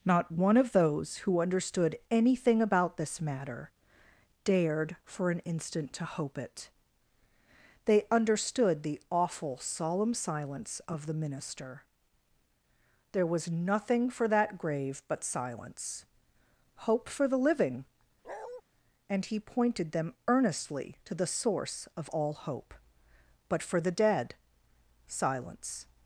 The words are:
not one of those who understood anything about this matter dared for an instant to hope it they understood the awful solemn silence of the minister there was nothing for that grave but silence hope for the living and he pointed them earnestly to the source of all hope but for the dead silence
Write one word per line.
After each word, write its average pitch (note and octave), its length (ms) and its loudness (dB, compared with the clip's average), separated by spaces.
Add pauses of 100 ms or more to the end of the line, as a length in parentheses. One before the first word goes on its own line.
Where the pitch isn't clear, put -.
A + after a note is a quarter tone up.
not F3 260 2
one F#3 260 4
of B3+ 140 4
those D#3+ 460 2
who F3+ 240 2
understood F3 560 0 (120)
anything A#3 520 4
about F3+ 360 2
this - 240 -6
matter C#3 500 -6 (720)
dared E3 600 2
for - 260 -2
an F3 100 0
instant D#3+ 540 -6
to - 120 -8
hope - 320 -6
it - 340 -12 (1120)
they G#3 240 6
understood G#3+ 760 2
the D3+ 160 -4 (120)
awful E3+ 480 -2
solemn F#3 540 -2
silence C#3+ 720 -6
of D3+ 180 -6
the D#3+ 80 -4
minister C#3 680 -8 (1300)
there F#3 140 2
was E3+ 260 -2
nothing G#3 580 0
for A#3+ 180 -2
that G#3 300 2
grave C#3 500 -4
but - 160 -4
silence - 840 -8 (720)
hope A#3 300 0
for - 200 0
the C4 100 2
living A#3+ 480 2 (1200)
and F#3+ 160 0
he G#3+ 140 -4
pointed A#3 520 0
them D#3+ 220 -2 (140)
earnestly G#3+ 760 0
to G3 100 -8
the E3+ 120 0
source - 600 -2 (100)
of D#3+ 140 -8
all D3+ 240 -2
hope - 400 -8 (720)
but E3 140 0
for - 180 0
the F3 120 0
dead F#3 420 2 (760)
silence - 800 -4 (200)